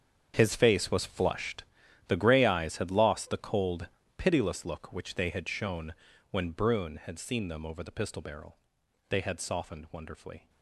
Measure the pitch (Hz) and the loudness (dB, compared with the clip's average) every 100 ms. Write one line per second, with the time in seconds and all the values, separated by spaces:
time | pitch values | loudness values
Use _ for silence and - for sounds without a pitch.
0 | _ _ _ - 110 - 120 95 - 95 | _ _ _ 4 4 8 6 6 2 -2
1 | - - 92 - - - - _ - _ | -2 0 0 0 -10 -12 -18 _ -20 _
2 | - 92 104 131 120 87 80 - 87 95 | -4 2 6 6 6 4 -2 -4 0 4
3 | 110 90 - 95 - 107 92 85 85 _ | 4 4 -2 -6 -2 0 0 -4 -8 _
4 | _ - 190 160 98 80 90 76 - 92 | _ -2 2 2 2 -2 -6 -8 -8 -10
5 | - - 87 95 82 - 104 87 78 - | -8 -4 -2 -4 -6 -6 -4 -6 -8 -14
6 | - - _ 101 87 80 107 113 82 78 | -20 -20 _ -2 -2 0 2 2 -2 -10
7 | - 82 - 120 92 80 80 80 85 - | -12 -12 -6 -4 -4 -6 -8 -8 -10 -6
8 | 104 - 78 73 82 _ _ _ _ _ | -6 -6 -10 -12 -16 _ _ _ _ _
9 | _ 98 95 87 - 90 - 80 78 82 | _ -2 -2 -6 -4 -4 -6 -14 -12 -14
10 | 80 - 90 85 _ _ | -12 -14 -14 -16 _ _